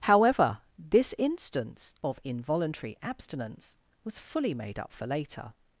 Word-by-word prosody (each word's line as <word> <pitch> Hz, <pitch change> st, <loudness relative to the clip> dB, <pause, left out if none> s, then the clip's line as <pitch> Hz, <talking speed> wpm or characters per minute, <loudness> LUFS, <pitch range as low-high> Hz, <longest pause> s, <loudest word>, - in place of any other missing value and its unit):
However, 205 Hz, -, +7 dB, 0.2 s
this 220 Hz, +11 st, +6 dB
instance 305 Hz, +7 st, 0 dB
of 135 Hz, -, -3 dB
involuntary 135 Hz, -1 st, -3 dB
abstinence 255 Hz, +2 st, -4 dB, 0.3 s
was 220 Hz, -1 st, -4 dB
fully 275 Hz, -, -2 dB
made 110 Hz, -5 st, -8 dB
up -, -, -8 dB
for 110 Hz, -, -9 dB
later. 140 Hz, -3 st, -4 dB
155 Hz, 125 wpm, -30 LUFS, -, 0.3 s, However